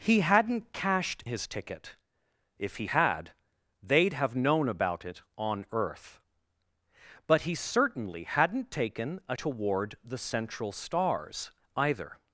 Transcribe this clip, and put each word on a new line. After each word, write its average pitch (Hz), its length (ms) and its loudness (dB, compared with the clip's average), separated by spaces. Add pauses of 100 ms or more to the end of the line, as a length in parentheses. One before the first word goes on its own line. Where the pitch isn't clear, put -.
He 220 180 6
hadn't 214 520 2
cashed 190 500 -2
his 120 240 -6
ticket; - 480 -10 (640)
if 196 180 -4
he 107 80 -4
had, 110 480 0 (500)
they'd 156 320 4
have 135 220 0
known 143 320 4
about 92 380 0
it 90 180 -10 (140)
on 107 340 -4
Earth. - 480 -4 (1080)
But 156 140 6
he 135 120 -2
certainly 107 720 0
hadn't 175 480 0
taken 127 560 -4
a 127 80 -4
toward 104 580 0 (100)
the 120 140 -8
Central 113 540 -4
Stars, 151 800 -2 (240)
either. 135 420 -2 (160)